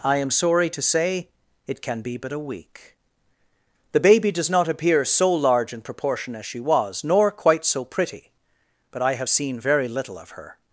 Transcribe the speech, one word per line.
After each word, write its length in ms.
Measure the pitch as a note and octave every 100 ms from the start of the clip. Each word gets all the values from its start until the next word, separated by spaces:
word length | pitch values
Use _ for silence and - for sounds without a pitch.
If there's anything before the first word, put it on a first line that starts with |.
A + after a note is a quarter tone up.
I 140 | C#3 C#3
am 140 | C#3
sorry 380 | - F3 E3+ E3+
to 100 | E3
say 480 | - E3 F3 F#3 F3 _ _ _ -
it 160 | C3
can 180 | - A2+
be 160 | A#2 A#2+
but 160 | B2+
a 60 | D3
week. 560 | D3 G2 - - - _ _ _ _ _ _ _ _ _ _
The 80 | D#3
baby 320 | F#3 A3 G#3
does 160 | F3+ D#3
not 200 | F3+ D#3+
appear 360 | D#3 E3+ D#3
so 280 | B2+ - F#3
large 420 | E3+ C3+ B2 A2+
in 80 | A#2
proportion 540 | A#2 A#2+ C#3 B2 - A2+
as 100 | G#2
she 140 | B2
was, 420 | C3 D3+ G2+ F#2+
nor 280 | D3 F#3+ G#3
quite 340 | G3+ D#3+ D#3+ -
so 180 | C#3
pretty, 460 | B2 - E3+ - _ _ _ _ _ _ _
but 100 | B2
I 120 | B2+
have 160 | B2 B2+
seen 300 | - C#3+ B2
very 300 | B2 D3 B2
little 300 | A#2+ - F2+
of 120 | -
her. 280 | - D2+ - _